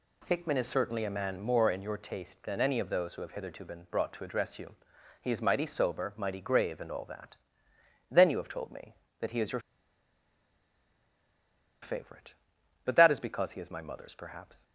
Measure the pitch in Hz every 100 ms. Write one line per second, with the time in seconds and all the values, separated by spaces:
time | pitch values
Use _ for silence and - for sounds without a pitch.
0 | _ _ - 175 170 135 117 139 113 113
1 | 107 101 98 95 107 120 110 92 101 104
2 | - 101 90 - - 101 135 127 95 95
3 | 87 - 87 101 92 - 87 87 87 104
4 | 80 - 90 110 95 - 90 - _ -
5 | - - 123 110 107 110 135 - 92 87
6 | 98 101 98 95 95 127 92 80 82 76
7 | - - - - _ _ _ _ _ _
8 | _ 139 180 110 85 - - - - -
9 | _ _ 110 117 107 123 - _ _ _
10 | _ _ _ _ _ _ _ _ _ _
11 | _ _ _ _ _ _ _ _ - -
12 | - - - - _ _ _ _ - 123
13 | 165 135 117 - 95 - 85 82 78 67
14 | - - 85 87 - - _